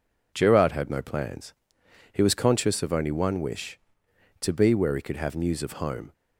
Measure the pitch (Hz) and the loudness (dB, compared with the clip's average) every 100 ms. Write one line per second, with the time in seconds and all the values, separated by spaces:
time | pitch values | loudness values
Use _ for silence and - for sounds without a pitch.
0 | _ _ _ - 95 110 87 73 71 71 | _ _ _ 2 6 6 4 0 -6 -6
1 | - 76 62 50 - _ _ _ _ - | -6 -6 -6 -10 -18 _ _ _ _ -20
2 | - - 101 - 123 123 107 - 78 82 | -10 0 2 4 2 2 0 -2 -2 -2
3 | 78 76 95 98 71 - - - _ _ | -2 -2 -2 -2 -6 -8 -12 -18 _ _
4 | _ _ _ _ - 85 107 113 82 69 | _ _ _ _ -6 2 4 4 0 -2
5 | - 71 76 80 85 78 71 - 78 60 | -6 -6 -6 -2 -2 -2 -6 -6 -6 -6
6 | 55 _ _ | -12 _ _